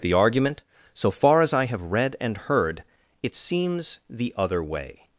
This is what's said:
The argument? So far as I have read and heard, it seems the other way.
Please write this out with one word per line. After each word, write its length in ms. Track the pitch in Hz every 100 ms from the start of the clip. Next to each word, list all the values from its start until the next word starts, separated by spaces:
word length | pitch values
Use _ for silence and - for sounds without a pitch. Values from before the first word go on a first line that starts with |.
The 120 | 90
argument? 480 | 90 110 123 139 147 _ _ _
So 180 | - 104
far 300 | - 143 160
as 120 | 160
I 120 | 135
have 180 | 127 110
read 340 | 85 104 131 -
and 160 | 120 104
heard, 480 | - 139 82 82 - _ _ _
it 140 | 123 -
seems 640 | - 175 180 175 160 - _
the 240 | 117 120 -
other 280 | 92 90
way. 380 | 78 76 67 - _